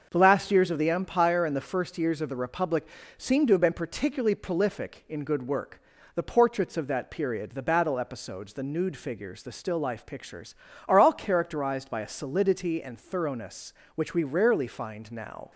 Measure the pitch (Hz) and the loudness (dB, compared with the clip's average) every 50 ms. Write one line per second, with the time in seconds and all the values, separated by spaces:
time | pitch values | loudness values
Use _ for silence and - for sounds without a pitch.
0 | _ _ - 175 185 190 202 190 - - 208 185 185 165 170 143 151 160 165 180 | _ _ 2 6 8 8 6 6 2 2 4 4 4 4 0 0 0 0 0 -2
1 | 190 - - 185 170 170 175 175 175 156 139 139 - - - 185 175 - - 175 | -4 -2 2 2 4 4 4 2 0 0 -2 -4 -4 -2 -4 -4 -4 -4 -4 -2
2 | 160 165 160 143 156 127 135 123 127 123 - - 185 165 165 156 - - - - | -2 -2 0 -2 -4 -6 -4 -6 -6 -6 -4 -4 -2 0 0 -2 -2 -6 -20 -20
3 | - - - - - - 254 285 311 233 202 175 175 170 170 - 170 - - - | -20 -20 -20 -16 -2 2 2 4 6 6 6 6 6 2 2 -2 -8 -8 -4 -4
4 | - 294 285 277 233 220 202 - - - 180 170 202 202 - - 113 - - - | -4 -2 -2 0 0 0 0 -2 -4 -4 0 0 0 0 0 -6 -10 -10 -10 -20
5 | _ - 156 151 143 139 151 135 127 123 143 120 - - - _ _ _ _ _ | _ -10 -10 -8 -4 -4 -4 -4 -2 -2 -4 -4 -4 -8 -18 _ _ _ _ _
6 | - - _ 175 160 - - 233 233 233 - - 185 - - 170 143 127 135 123 | -20 -8 _ -6 -6 2 4 4 4 4 4 -2 -4 -2 -2 -6 -4 -2 -4 -4
7 | - _ - - 151 127 117 101 104 101 - 135 120 156 160 170 170 160 135 123 | -4 _ -6 -4 -4 -2 -2 -4 -6 -8 -10 -6 -2 0 0 2 2 0 0 -2
8 | 123 - 123 - - - 101 92 104 101 - - 131 139 147 165 185 190 147 - | -4 -6 -10 -14 -12 -10 -10 -10 -12 -10 -10 -8 -8 -6 -4 -2 -4 -4 -4 -8
9 | - 147 117 113 104 95 - - - 127 - - - 185 175 165 147 131 120 110 | -8 -10 -8 -8 -10 -12 -12 -12 -14 -14 -14 -8 -6 -4 -4 -2 -2 -4 -4 -6
10 | - - 143 131 - - - 85 - - - - - - - - - - 190 196 | -10 -14 -14 -14 -12 -14 -14 -14 -14 -16 -20 -20 -20 -20 -20 -18 0 6 8 8
11 | 233 320 - - - 208 190 175 170 - - 151 139 139 135 135 131 - 123 113 | 8 8 6 2 -2 2 2 2 2 0 -2 -2 -2 -2 -2 -4 -6 -6 -6 -6
12 | 104 - - - 151 135 139 185 202 190 185 185 - 175 165 165 - 131 117 - | -6 -6 -8 -10 -8 -2 0 2 4 4 2 2 0 -4 -4 -4 -6 -10 -14 -14
13 | _ - - 180 165 147 135 117 104 92 - - - - _ _ - _ _ - | _ -6 -4 -2 -2 -2 -4 -6 -8 -10 -12 -16 -16 -18 _ _ -20 _ _ -4
14 | 151 - - 175 160 135 135 175 214 240 226 170 131 113 - - 120 110 107 107 | -4 0 0 -2 -2 0 2 4 4 4 4 2 0 -4 -6 -8 -8 -8 -8 -12
15 | 110 110 117 113 107 - - - - - - | -12 -10 -10 -10 -10 -10 -12 -12 -14 -14 -16